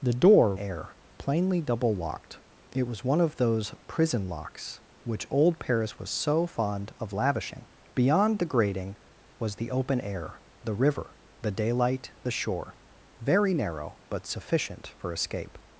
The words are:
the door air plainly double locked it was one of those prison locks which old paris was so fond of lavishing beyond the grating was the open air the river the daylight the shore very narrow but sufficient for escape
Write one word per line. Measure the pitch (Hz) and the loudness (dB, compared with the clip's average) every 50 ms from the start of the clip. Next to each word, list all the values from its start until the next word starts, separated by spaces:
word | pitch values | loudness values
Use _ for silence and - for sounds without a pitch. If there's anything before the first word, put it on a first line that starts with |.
| - | 2
the | 123 120 | 0 2
door | 123 170 190 214 165 120 104 98 | 6 8 8 10 10 8 6 2
air | 95 101 101 90 80 - - - - - - | -2 -4 -6 -6 -6 -8 -10 -14 -20 -20 -20
plainly | - - - - 143 165 180 185 185 180 | -20 -8 -4 0 0 2 2 2 0 0
double | 151 131 120 123 127 117 107 | 0 0 0 2 2 0 0
locked | 92 82 82 62 - - - - - - - - - - - | 0 -2 -4 -6 -8 -12 -18 -20 -20 -20 -20 -20 -20 -20 -6
it | - 131 127 | -2 -2 -2
was | 120 117 104 | -2 -4 -4
one | - 123 143 170 | 0 0 2 4
of | 175 156 - | 2 2 2
those | - 127 117 113 110 110 - - - - - | 2 2 2 2 2 -2 -4 -10 -16 -16 -6
prison | - - 160 160 - 110 101 90 | 0 0 0 2 2 -2 -2 -2
locks | 85 78 78 - - - - - - - - - - - | -4 -6 -8 -10 -12 -14 -14 -14 -14 -16 -20 -20 -20 -10
which | - 117 113 104 - - | -6 -6 -4 -4 -4 0
old | - 139 151 175 165 - | 2 4 4 4 2 0
paris | - - 123 113 110 110 - - | -2 0 0 2 0 -2 -6 -10
was | 101 - | -10 -8
so | - - - 151 151 160 175 | -6 -4 -2 0 2 2 0
fond | 165 - - 110 101 101 101 101 101 - - | -2 -2 -2 -2 -2 -2 -4 -6 -10 -8 -10
of | 117 101 | -8 -6
lavishing | 101 101 117 139 139 - - - - - - - - - - - - | -2 0 0 0 0 -2 -6 -8 -12 -14 -18 -20 -20 -20 -20 -4 0
beyond | 131 123 131 147 180 208 214 220 - | 2 4 4 4 4 4 2 2 0
the | 180 | -2
grating | 151 - 120 107 101 95 95 92 98 101 - - - - - - - - - | 0 2 2 2 2 0 -2 -4 -6 -8 -12 -18 -20 -20 -20 -20 -20 -8 -4
was | 113 107 101 | -4 -4 -2
the | - 120 - | -4 -4 -2
open | 123 131 127 - 135 123 | -2 -2 0 0 -2 -2
air | - 104 101 90 80 80 - - - - - - | -2 -4 -4 -4 -6 -8 -10 -14 -20 -20 -20 -10
the | - 110 104 | -6 -6 0
river | 101 127 147 143 - 82 - - - - - - - | 2 2 2 2 0 -8 -10 -14 -20 -20 -20 -16 -6
the | - 107 | -4 -4
daylight | 95 110 107 113 120 123 123 123 131 127 - - - - | -2 0 0 0 2 2 2 0 0 -4 -8 -14 -20 -6
the | - 127 | -6 -4
shore | - - - 113 95 87 - - - - - - - - - - - - | -4 -2 -2 -2 -4 -4 -6 -10 -14 -20 -20 -20 -20 -20 -20 -20 -18 -6
very | 113 127 165 202 208 196 185 | -2 0 2 2 2 2 2
narrow | 151 107 90 80 73 76 87 - - - - | 0 0 -2 -2 -4 -8 -10 -12 -16 -10 -6
but | 104 90 - | -6 -6 -6
sufficient | - - 92 - - 165 160 - - 90 - - - - - | -6 -10 -10 -2 0 0 0 0 -4 -10 -14 -16 -20 -16 -8
for | - 87 85 | -6 -6 -4
escape | 82 - - - 90 85 82 - - - - - | -4 -6 -4 -4 -6 -6 -8 -14 -20 -20 -20 -20